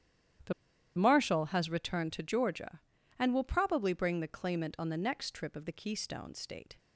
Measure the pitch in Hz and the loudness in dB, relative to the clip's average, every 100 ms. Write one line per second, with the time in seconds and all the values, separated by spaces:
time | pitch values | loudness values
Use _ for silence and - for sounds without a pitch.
0 | _ _ _ _ - 185 _ _ _ 175 | _ _ _ _ -8 -8 _ _ _ 4
1 | 208 285 - 165 156 185 160 165 - 175 | 6 6 6 2 2 0 0 -2 -2 -2
2 | 160 - 160 226 240 160 - - _ _ | -2 -4 -2 2 2 -2 -10 -14 _ _
3 | _ - 254 254 262 339 381 311 196 175 | _ 0 2 2 2 0 2 2 2 0
4 | 180 175 160 - 180 175 156 - 165 160 | 0 0 -4 -4 -2 -2 -2 -4 -4 -2
5 | 214 294 - - 156 151 156 - 208 214 | -2 -4 -8 -8 -8 -8 -10 -8 -6 -6
6 | - 127 - - - - - - _ | -6 -8 -10 -12 -10 -12 -14 -20 _